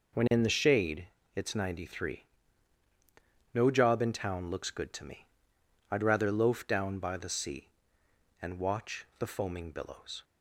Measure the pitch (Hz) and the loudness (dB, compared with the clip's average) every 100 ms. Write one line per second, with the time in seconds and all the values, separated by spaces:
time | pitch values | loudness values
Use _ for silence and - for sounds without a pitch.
0 | _ - 120 117 113 - 151 131 85 78 | _ 2 6 6 6 4 6 6 2 -6
1 | 87 _ _ - - 110 95 87 82 - | -10 _ _ -8 -4 -2 -2 -4 -10 -6
2 | 85 - _ _ _ _ _ _ _ _ | -6 -6 _ _ _ _ _ _ _ _
3 | _ _ _ _ _ 120 127 131 120 117 | _ _ _ _ _ 2 4 6 4 4
4 | 117 113 101 92 87 92 - - 82 - | 0 -2 -4 -4 -6 -6 -8 -8 -10 -10
5 | 71 - _ _ _ _ _ _ _ 101 | -14 -16 _ _ _ _ _ _ _ -2
6 | 107 107 104 104 113 117 - 101 95 98 | 2 2 2 2 2 2 -2 -2 -2 -4
7 | 92 92 90 - - 67 _ _ _ _ | -6 -6 -6 -8 -8 -10 _ _ _ _
8 | _ _ _ _ 85 90 92 104 - - | _ _ _ _ -10 -4 -2 -2 -6 -14
9 | - _ 113 - 98 87 82 71 - - | -16 _ -6 -4 -6 -6 -10 -10 -12 -12
10 | - - _ _ | -16 -18 _ _